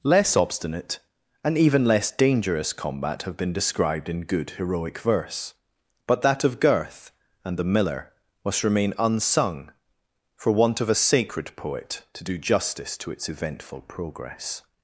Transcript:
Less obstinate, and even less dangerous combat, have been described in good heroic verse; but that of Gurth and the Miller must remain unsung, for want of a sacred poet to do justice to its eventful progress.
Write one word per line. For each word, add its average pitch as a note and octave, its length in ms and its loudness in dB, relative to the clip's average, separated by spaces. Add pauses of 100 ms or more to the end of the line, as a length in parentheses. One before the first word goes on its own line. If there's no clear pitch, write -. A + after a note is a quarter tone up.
Less F#3 320 4
obstinate, E2+ 640 -2 (440)
and D#3 140 0
even C#3 280 6
less A2 260 4
dangerous G2 640 2
combat, C#2 500 -6
have F2+ 140 -6
been F2+ 160 -2
described E2 560 0
in E2+ 160 -6
good E2 260 -2
heroic F2+ 460 -4
verse; - 560 -2 (540)
but A#2+ 160 2
that C3+ 200 2
of B2 160 2
Gurth G#2+ 520 0 (340)
and F2+ 140 -4
the F2 80 -2
Miller F#2 480 0 (300)
must - 200 -2
remain G#2 340 2
unsung, A2 760 0 (640)
for A2 180 2
want A2+ 260 4
of A2+ 80 2
a A2 60 4
sacred - 640 0
poet - 460 -8 (100)
to - 100 -14
do F2+ 140 -4
justice - 580 -2
to - 160 -8
its - 160 -8
eventful D2 540 -8
progress. - 800 -10 (220)